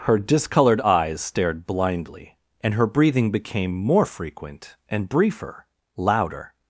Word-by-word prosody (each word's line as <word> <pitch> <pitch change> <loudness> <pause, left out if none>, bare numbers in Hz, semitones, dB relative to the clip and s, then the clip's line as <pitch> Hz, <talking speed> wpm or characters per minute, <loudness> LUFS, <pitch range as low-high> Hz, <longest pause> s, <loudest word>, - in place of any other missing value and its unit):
Her 115 - +4
discolored 140 - +3
eyes 80 -2 +2
stared 80 +1 -3
blindly, 95 -3 -5 0.2
and 110 -2 -2
her 115 0 +3
breathing 130 -3 +2
became 95 -4 -4
more 95 +4 +2
frequent, 75 -2 -12
and 105 -3 -4
briefer, 190 +9 -2 0.3
louder. - - -2
105 Hz, 125 wpm, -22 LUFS, 90-125 Hz, 0.3 s, Her